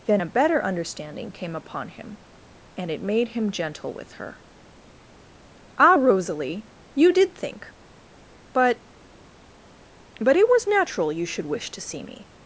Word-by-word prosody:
Then 210 -3 +2
a 175 - -3
better 295 - +2
understanding 170 -4 -7
came 165 -3 -9
upon 155 - -10
him, - - -16 0.6
and 180 -3 -7
it 155 - -6
made 225 +4 -1
him 230 -3 -3
gentle 160 -5 -6
with - - -15
her. - - -14 1.3
"Ah, 365 - +9
Rosalie, 190 - 0 0.3
you 335 +5 +6
did 375 0 +3
think! - - -11 0.8
But 250 -2 +3 1.4
but 260 +7 +4
it 435 +5 +6
was 485 -3 +4
natural 380 - +1
you 170 +2 -4
should 175 +1 -6
wish 150 - -6
to - - -12
see - - -9
me...." - - -18
215 Hz, 145 wpm, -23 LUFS, -, 1.4 s, Ah